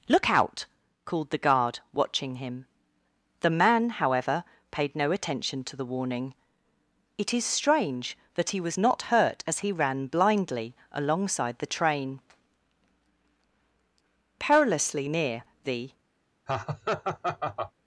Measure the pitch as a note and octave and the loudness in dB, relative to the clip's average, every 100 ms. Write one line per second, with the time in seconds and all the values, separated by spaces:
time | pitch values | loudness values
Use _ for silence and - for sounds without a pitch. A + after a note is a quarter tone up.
0 | - D4+ - F3 F#2+ - - _ _ _ | 4 2 4 2 2 -4 -14 _ _ _
1 | - E3+ D3+ D3+ D3 C3 A#2+ - _ - | -6 -6 -4 0 4 4 4 -2 _ -2
2 | - - C3+ B2+ C3 B2 C3 _ _ _ | 0 -2 -6 -8 -8 -10 -14 _ _ _
3 | _ _ _ _ E3+ E3 G3+ A#3 A#3 G#3+ | _ _ _ _ 0 4 6 6 2 0
4 | C#3+ B2+ C3 D#3 - _ _ - D3 D3+ | 2 2 2 -2 -4 _ _ -4 -2 0
5 | D3 G3 - C3+ - C3+ B2+ C3+ B2 B2+ | 0 0 -2 -4 -4 -6 -8 -8 -4 -2
6 | B2+ B2 C3 - _ _ _ _ _ _ | -2 -2 -6 -10 _ _ _ _ _ _
7 | _ - G#3 A#3+ - - C#4+ D4+ F3 B2+ | _ -6 -2 -2 -2 0 2 2 2 -4
8 | A#2+ - _ - E3+ G3 E3+ F3 A3 - | -8 -14 _ -4 -2 -2 -2 2 2 2
9 | - A#3 E3 - - E3 G3+ F3 C#3 C3+ | 2 4 4 0 -6 -4 -4 0 0 0
10 | C3 D#3+ G3 G#3 F3+ B2 A2+ - _ - | -2 2 4 4 -2 -4 -6 -14 _ -4
11 | C#3+ E3 G3 - A#2+ A#2+ C#3+ - E3 D3 | -2 0 -2 -2 -4 -4 -8 0 0 0
12 | C3+ C3+ _ _ _ _ _ _ _ _ | -6 -10 _ _ _ _ _ _ _ _
13 | _ _ _ _ _ _ _ _ _ _ | _ _ _ _ _ _ _ _ _ _
14 | _ _ _ _ - D4+ C#4 D#3 - D3+ | _ _ _ _ 4 4 6 2 -2 -4
15 | C#3 E3 C#3+ A#2 - _ C#3 A#2+ C3 _ | -4 -2 -2 -4 -12 _ -6 -6 -8 _
16 | _ _ _ _ - C3+ - D3 - G#3 | _ _ _ _ -8 -6 -6 -8 -4 -4
17 | G3 - F3+ E3+ D3+ - G#2+ _ | -4 -6 -6 -4 -8 -6 -10 _